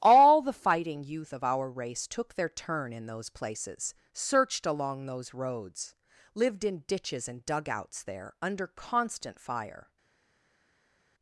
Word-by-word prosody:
All 280 +8 +12
the 275 -2 -2
fighting 165 -7 +1
youth 155 +2 -9
of 135 -1 -9
our 130 +1 +1
race 120 -2 -5
took 235 +1 -6
their 175 -3 -1
turn 155 -5 -4
in 115 -1 -10
those 110 -1 -9
places, 110 0 -6 0.2
searched 265 -7 +3
along 140 -4 -2
those 125 -2 -8
roads, 125 -7 -6 0.4
lived 220 -2 +1
in 195 -4 -1
ditches 145 -6 -3
and 120 0 -12
dugouts 150 -10 -3
there, 95 0 -11
under 190 +2 -2
constant 240 +4 -2
fire. - - -8
145 Hz, 140 wpm, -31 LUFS, 125-195 Hz, 0.4 s, All